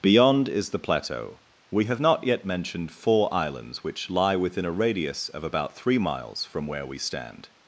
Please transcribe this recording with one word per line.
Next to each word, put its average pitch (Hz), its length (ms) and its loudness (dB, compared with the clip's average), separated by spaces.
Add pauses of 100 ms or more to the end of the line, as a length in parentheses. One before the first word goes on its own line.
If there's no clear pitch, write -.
Beyond 123 480 6
is 92 220 -2
the 98 80 -4
plateau. 69 580 -2 (320)
We 107 160 2
have 117 160 -2
not 156 240 2
yet 120 220 0
mentioned 87 440 -4
four 110 440 2
islands 69 500 -4
which - 260 -6
lie 92 280 2
within 90 280 0
a 87 60 -2
radius 90 560 -2
of 76 160 -10
about 78 320 -4
three 127 240 2
miles 65 460 -4
from 76 220 -6
where 71 200 -6
we 69 100 -10
stand. 58 520 -10 (200)